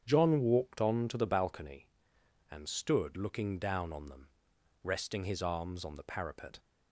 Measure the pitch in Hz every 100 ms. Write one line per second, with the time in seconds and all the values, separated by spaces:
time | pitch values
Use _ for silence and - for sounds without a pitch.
0 | 117 147 165 156 120 120 - - 110 117
1 | 117 117 107 95 92 - 76 69 _ _
2 | _ _ _ _ _ 76 76 - - 143
3 | 76 87 101 - 104 95 101 92 85 76
4 | 73 67 67 _ _ _ _ _ 90 95
5 | - 104 92 92 90 85 85 90 80 73
6 | - - 82 - 65 - _ _ _